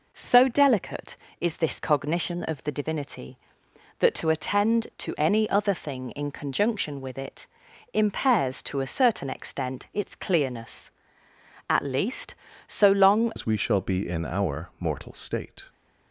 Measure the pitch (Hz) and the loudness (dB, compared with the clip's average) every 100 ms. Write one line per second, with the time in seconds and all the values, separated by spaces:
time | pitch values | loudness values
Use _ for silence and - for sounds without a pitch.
0 | _ - - 247 262 285 277 214 - - | _ -6 4 6 6 4 4 4 0 -10
1 | - - - _ 170 - 156 - - 147 | -10 -16 -20 _ -4 0 -2 -2 0 0
2 | - 165 - 175 - 147 - 151 147 160 | 2 -2 -2 -4 -4 -4 -4 -4 -4 -4
3 | 135 - 123 131 _ _ _ _ - _ | -6 -10 -12 -14 _ _ _ _ -20 _
4 | - - 160 160 - 202 214 233 - - | 2 4 0 0 0 2 2 2 -2 -8
5 | - - 156 214 220 202 202 180 - 131 | -6 0 2 2 2 0 0 -2 -6 -6
6 | 127 - 147 - 143 135 220 - - 139 | -8 -4 -6 -4 -6 0 0 0 -6 -6
7 | 131 127 135 - - _ - - - 214 | -8 -8 -8 -10 -16 _ -20 -20 -4 0
8 | 214 - 269 208 135 127 - 143 135 - | 0 0 2 2 2 -2 -2 -2 -2 2
9 | 254 - 139 - - - 131 131 - - | 2 2 -6 -6 -6 -4 -4 -6 -6 -6
10 | - - - 175 135 120 117 - - _ | -6 -8 0 2 2 -4 -6 -6 -6 _
11 | _ _ _ _ - - - 127 143 127 | _ _ _ _ -20 -20 -2 0 0 -2
12 | 202 - - - - - - - 202 202 | -2 -4 -8 -10 -20 -20 -12 4 4 8
13 | 196 214 233 - - 107 - 101 - 92 | 6 6 0 -2 -2 0 2 2 2 0
14 | - 85 80 92 90 69 85 _ 82 73 | 0 -2 -2 0 0 -2 -6 _ -2 -2
15 | - - - 113 - - - _ _ _ | -6 -8 -4 -4 -6 -14 -18 _ _ _
16 | _ | _